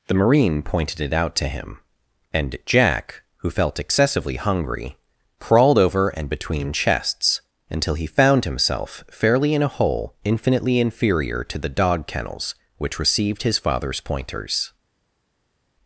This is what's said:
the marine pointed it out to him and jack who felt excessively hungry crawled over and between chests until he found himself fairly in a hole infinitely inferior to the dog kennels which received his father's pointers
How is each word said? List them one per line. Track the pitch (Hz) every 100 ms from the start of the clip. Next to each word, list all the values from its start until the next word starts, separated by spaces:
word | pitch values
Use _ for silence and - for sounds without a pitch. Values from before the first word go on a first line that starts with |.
| -
the |
marine | 95 104 147 107 76
pointed | - 87 78 -
it | 71
out | 80 85 -
to | 71
him | 64 - - _ _ _ _ _
and | 80 69 -
jack | - 120 113 57 - - _ _
who | 87
felt | - 80 -
excessively | - - 139 - 76
hungry | 64 107 95 69 57 60 - _ _ _ _
crawled | - 113 135 120
over | 92 98 98
and | - 71
between | 71 - 78 71
chests | 71 - 76 - - - - _ _ _
until | 80 -
he | 78 80
found | - 135 135
himself | - 64 - 55 - - -
fairly | - 110 127 147
in | 147
a | 143
hole | - 92 60 55 _
infinitely | 104 113 - 127 110 123
inferior | 117 - 113 85 64 60
to | - -
the | 69
dog | 67 92 87
kennels | 76 - 52 - - - _ _
which | 71 -
received | 76 - 104 104
his | 117 -
father's | - 64 67 -
pointers | - 69 65 - 50 - - _ _ _ _ _ _ _ _ _ _ _